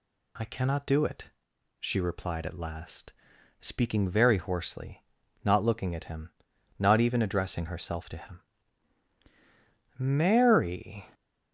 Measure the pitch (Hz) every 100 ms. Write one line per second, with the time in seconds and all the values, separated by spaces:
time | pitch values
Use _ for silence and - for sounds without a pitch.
0 | _ _ _ - 110 - 131 139 - 143
1 | 139 - - _ _ _ _ _ - 98
2 | 87 - 90 82 82 82 82 80 85 -
3 | - _ _ - _ _ - - 120 107
4 | 95 98 123 98 - 90 - - 85 -
5 | _ _ _ _ 104 101 110 110 92 82
6 | - 80 80 _ _ _ _ - 98 110
7 | 120 120 107 101 95 - 82 87 - 85
8 | - 82 - 87 _ _ _ _ _ _
9 | _ _ _ _ _ _ _ _ _ -
10 | 131 139 175 226 247 208 90 90 101 104
11 | - _ _ _ _